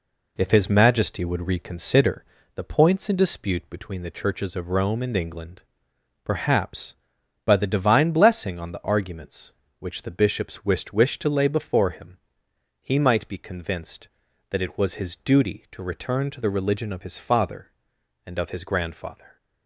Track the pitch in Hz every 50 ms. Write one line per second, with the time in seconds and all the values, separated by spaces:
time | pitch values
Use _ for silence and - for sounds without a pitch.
0 | _ _ _ _ _ _ _ - 95 - - 107 95 - 101 101 110 120 117 117
1 | 98 - - - 87 85 87 85 85 90 92 87 _ - 90 85 - - - 135
2 | 131 104 - - _ _ _ _ _ _ _ - 95 _ - - 156 170 190 190
3 | - - 196 180 190 - - - - 101 90 87 - _ - 87 - - 98 90
4 | 87 85 - - - 101 95 - 101 92 - 95 85 87 92 95 98 101 110 120
5 | 127 127 117 95 85 82 85 82 82 82 90 - _ _ _ _ _ _ _ _
6 | _ _ _ _ _ - 101 90 - 147 139 107 92 - - - - - _ _
7 | _ _ _ _ _ _ _ _ _ - 104 95 101 95 104 98 92 107 110 131
8 | 156 170 156 160 190 233 226 - - 98 87 87 85 85 85 - - 104 104 107
9 | 95 92 85 80 - - - - - - _ _ _ _ _ _ - 92 - -
10 | - - 85 - 104 104 - - 104 - - - _ 98 - - - - - 101
11 | 120 - - - - 151 147 139 139 143 147 151 - _ - 117 101 90 - -
12 | - 98 98 _ _ _ _ _ _ _ _ _ _ _ _ _ _ - 131 143
13 | 147 135 120 107 - _ 104 92 - - 92 90 82 - 95 85 82 - - -
14 | - _ _ _ _ _ _ _ _ _ - 92 92 85 - - 101 90 - -
15 | 95 90 - _ _ - 135 139 127 98 - - _ _ - - 92 92 87 _
16 | - - 127 131 139 143 - 127 117 104 98 98 95 101 104 101 117 104 98 90
17 | - 95 - - - - 123 117 98 - 98 - - _ _ _ _ _ _ _
18 | _ _ _ _ _ 92 90 90 87 - - 90 - - 98 90 85 82 80 -
19 | - - - _ - - _ _ _ _ _ _ _